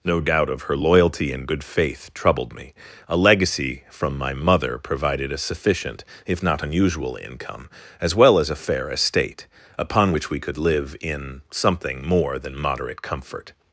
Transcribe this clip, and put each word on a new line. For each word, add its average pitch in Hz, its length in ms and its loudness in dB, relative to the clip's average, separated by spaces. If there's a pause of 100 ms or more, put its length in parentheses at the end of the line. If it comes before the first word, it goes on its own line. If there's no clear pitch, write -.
"No 85 160 2
doubt 78 300 2
of 65 140 -6
her 73 120 -2
loyalty 80 560 4
and 65 160 -8
good 71 180 -4
faith - 500 -4
troubled 64 420 0
me. - 180 -16 (360)
A 85 80 0
legacy 90 760 4
from 69 260 -4
my 67 160 -4
mother 69 460 2
provided 69 540 -4
a 71 40 -6
sufficient, - 680 -2 (200)
if 90 160 -4
not 80 220 0
unusual 78 560 0
income, 60 540 -14 (280)
as 87 160 -2
well 113 240 8
as 76 120 2
a 76 60 -4
fair 69 340 -4
estate, - 560 -2 (320)
upon 98 340 2
which 78 200 0
we 73 100 -4
could - 180 -8
live 76 420 0
in 69 420 -8 (100)
something 69 520 0
more 76 360 2
than 69 160 -10
moderate 65 460 -4
comfort. - 520 -10 (180)